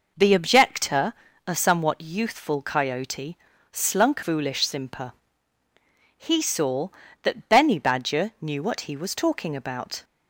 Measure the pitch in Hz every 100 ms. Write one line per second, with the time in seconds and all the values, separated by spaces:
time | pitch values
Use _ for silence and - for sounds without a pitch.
0 | _ - 202 196 160 247 254 - - 139
1 | 180 - _ _ - 170 - 170 160 -
2 | 160 180 226 - - 143 - 151 139 127
3 | 131 - 143 - _ _ _ - - 190
4 | 247 294 - 160 139 135 - 143 131 -
5 | 127 _ _ _ _ _ _ _ _ _
6 | _ _ - 330 - - 139 131 175 -
7 | - - - - - 220 311 170 131 127
8 | 123 147 214 _ 156 143 180 - - 143
9 | 185 - 330 302 170 143 131 127 - -
10 | _ _